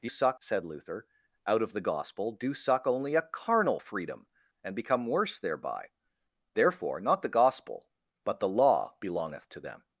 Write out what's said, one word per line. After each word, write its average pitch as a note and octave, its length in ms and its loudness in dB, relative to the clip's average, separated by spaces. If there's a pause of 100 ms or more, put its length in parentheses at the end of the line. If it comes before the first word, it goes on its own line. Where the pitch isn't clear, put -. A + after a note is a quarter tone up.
The A#2+ 100 -8
suck, C3 320 0
said G2 240 -2
Luther, E2+ 420 -10 (400)
out A2 160 4
of G#2+ 100 -2
the G2+ 80 -4
Gospel F#2 520 -4
do C3 220 -4
suck C3 320 0
only C3+ 280 0
a D#3+ 80 4
carnal G3+ 580 0
freedom, E2 480 -8 (360)
and G2 140 -8
become A#2+ 300 0
worse E3+ 320 -2
thereby; C2 500 -6 (680)
therefore G#2 460 2
not C#3+ 220 2
the B2+ 60 -4
Gospel, - 600 2 (360)
but - 160 -2
the G2 80 2
Law G2+ 520 4
belongeth E2 500 -4
to - 100 -14
them. - 260 -14 (140)